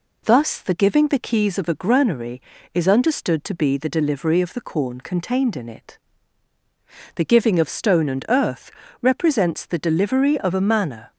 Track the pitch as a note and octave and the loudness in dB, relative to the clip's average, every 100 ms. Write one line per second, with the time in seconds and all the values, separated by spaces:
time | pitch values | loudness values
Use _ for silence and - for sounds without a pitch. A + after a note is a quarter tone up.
0 | _ _ - B3 D4+ - - F3+ G3 D4 | _ _ 2 4 2 -6 -4 0 2 2
1 | D4+ C4+ - A3 G#3 F#3 F3 D#3 F#3 C4 | 2 -2 -2 0 0 -2 -4 -4 2 2
2 | B3+ C3+ A#2+ B2+ - - - F3 E3+ G#3+ | 2 -2 -6 -10 -16 -20 -6 -2 2 4
3 | C#4+ - - D#3+ - F3 C#3+ C#3 D#3 D#3+ | 2 -2 -2 -2 -2 -2 0 0 -2 -2
4 | D3 C#3 D#3+ F3 F3+ A#3+ - D#3 C3 B2+ | -2 -2 0 0 0 -6 -6 -4 -4 -6
5 | - F3+ - B3+ C4 D#3 A#2 A2+ - - | -6 -6 -2 -2 0 -4 -10 -14 -20 -20
6 | _ _ _ _ _ _ _ _ _ - | _ _ _ _ _ _ _ _ _ -20
7 | - - D#3+ A#3 G#3+ F3+ D#3+ - A3+ F3 | -16 -6 2 4 4 2 0 -2 2 2
8 | D3+ C3 - C4 F#3 C3 - - - - | 2 -2 0 0 0 -4 -14 -20 -20 -2
9 | B3 B3+ E4+ B3+ F3 D#3 - - E3+ D#3+ | -2 2 0 2 0 -2 -6 -4 0 0
10 | G3 C4 C#4 D4+ F#3 F#3 G3 A3 E3+ A2+ | 0 0 0 0 -2 0 0 0 -2 -6
11 | A2 | -16